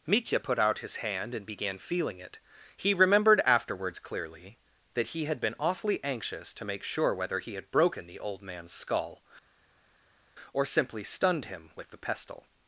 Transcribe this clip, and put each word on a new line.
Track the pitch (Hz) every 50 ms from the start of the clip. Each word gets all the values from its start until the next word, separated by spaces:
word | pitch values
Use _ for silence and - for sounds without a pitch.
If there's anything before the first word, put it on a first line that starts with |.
| _
Mitya | - 190 247 240 - - 110
put | - - 127 117
out | 107 107 107 -
his | 117 101 -
hand | - - 110 98 95 101 117 123
and | 110 101
began | 104 104 - 104 98 95
feeling | 95 - - 175 180 160 117 95 90
it. | 90 - - - _ _ - - - - -
He | - - 202 202
remembered | 170 190 185 196 208 208 214 214 202
afterwards | - 127 123 117 - - 104 92 95 92 87 -
clearly, | - - 113 95 85 80 82 82 87 98 117 _ _ _ _ _ _ _ _
that | 120 117 -
he | - 165 151
had | 143 156 120
been | 113 107 -
awfully | - 147 170 185 - - 208 202 - -
anxious | 143 131 117 - - - 82 87 - -
to | - 110
make | 101 101 101 -
sure | - - 156 156 127 101
whether | 92 92 92 95 95
he | - 123 101
had | 98 - _
broken | - 139 165 180 - 101 87
the | 87 87 -
old | - 104 98 92
man's | 101 92 90 87 85 85 -
skull, | - - - 120 95 80 - - - _ _ - - _ _ _ _ _ _ _ _ _ _ _ _ _ _ _ _ _ _ _ - - -
or | - 139
simply | 135 - - 160 135 - - 110
stunned | 98 - - - - 185 175 156 117
him | - 98 85 82 80 -
with | - - _
the | -
pestle. | - - - 107 - - - - - _ _ _ _ _